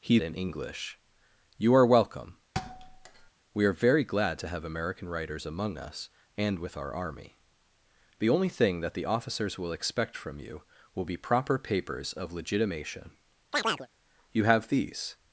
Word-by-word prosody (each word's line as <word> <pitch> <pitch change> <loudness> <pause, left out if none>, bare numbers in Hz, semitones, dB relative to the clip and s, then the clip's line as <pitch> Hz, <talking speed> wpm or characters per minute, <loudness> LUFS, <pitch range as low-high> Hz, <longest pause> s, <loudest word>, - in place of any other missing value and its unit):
He 120 - +6
in 80 -2 -5
English," 95 +2 -6 0.6
You 115 +4 +6
are 130 -1 +11
welcome. 120 -3 +4 1.2
We 105 - +3
are 100 - +6
very 125 +8 +5
glad 105 -2 0
to - - -6
have 85 -1 -6
American 80 +3 -5
writers 80 -3 -5
among 100 +6 -4
us - - -10 0.3
and 105 -2 0
with 90 +2 -9
our - - -7
army. - - -8 0.8
The 110 - +2
only 185 +9 +4
thing 90 - +2
that 85 - -3
the - - -5
officers 110 -3 -2
will 85 -2 -4
expect - - -1
from 70 - -9
you 75 - -12 0.3
will 95 - -4
be 90 - -4
proper 130 +7 +2
papers 100 -7 -3
of 90 -2 -8
legitimation. 85 -2 -3 1.2
You 110 - +3
have 110 0 +6
these - - -1
100 Hz, 155 wpm, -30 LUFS, 85-115 Hz, 1.2 s, are